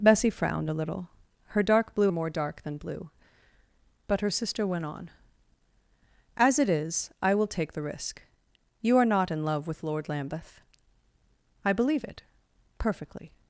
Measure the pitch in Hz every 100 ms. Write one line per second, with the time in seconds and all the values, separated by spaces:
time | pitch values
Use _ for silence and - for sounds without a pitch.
0 | 208 214 233 - 165 160 156 156 160 185
1 | 175 _ _ _ _ 208 208 220 220 -
2 | 202 170 160 160 147 - 151 147 165 151
3 | 165 _ _ _ _ _ _ _ _ _
4 | - 202 208 - - - 202 175 156 -
5 | 165 - _ _ _ _ _ _ _ _
6 | _ _ _ - 247 269 240 156 156 -
7 | - _ 190 202 208 - 156 - 147 143
8 | - - _ _ _ _ _ _ 220 247
9 | 233 202 185 156 156 151 156 156 160 156
10 | 147 147 139 160 - - _ _ _ _
11 | _ _ _ _ _ _ 196 196 254 302
12 | - - _ _ _ _ _ _ 226 -
13 | 147 - 165 _